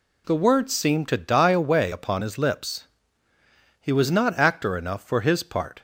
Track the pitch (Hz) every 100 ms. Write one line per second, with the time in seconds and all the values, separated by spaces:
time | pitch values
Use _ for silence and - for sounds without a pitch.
0 | _ _ - 160 208 269 262 - 151 156
1 | 147 113 85 123 170 180 143 160 95 87
2 | - 95 107 131 143 - - - - _
3 | _ _ _ _ _ _ _ _ - 135
4 | 131 185 240 175 156 165 107 90 87 98
5 | - 123 117 170 - 98 85 -